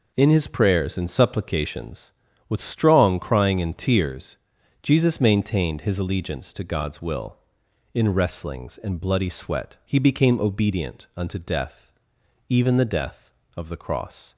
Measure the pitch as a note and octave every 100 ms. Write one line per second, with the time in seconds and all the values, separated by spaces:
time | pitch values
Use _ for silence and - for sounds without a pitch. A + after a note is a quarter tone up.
0 | _ - C#3+ D#3 - - G#2 F2 C#2+ -
1 | F2 - A#2+ A2 - E2 D2 - A1+ -
2 | - _ _ _ _ A2 - - D#3 D#3
3 | G#2 F#2 - A2 G2 F#2+ E2+ E2 - A2+
4 | D2 C2+ - - _ _ _ _ - D#3
5 | E3 D#3+ A#2 G#2 - G#2 E2+ D#2 - F#2+
6 | F#2 F#2+ F2 C#2+ - - F2+ D#2+ D2+ -
7 | E2 C#2 G#1+ - _ _ _ _ _ A#2+
8 | G#2+ F#2 F2+ - D#2+ C2 B1 - G#2 F2
9 | F#2 F#2+ F#2 - - C#2+ - - _ C#3
10 | C3+ C3 C3 B2 G#2+ G2 G#2 F#2+ C2+ -
11 | - - F2 F#2 E2 D#2+ C2 _ _ _
12 | _ _ _ _ _ B2 B2 B2+ A#2+ E2+
13 | C2+ - _ _ _ - D#2+ E2 - C#2+
14 | G1+ - -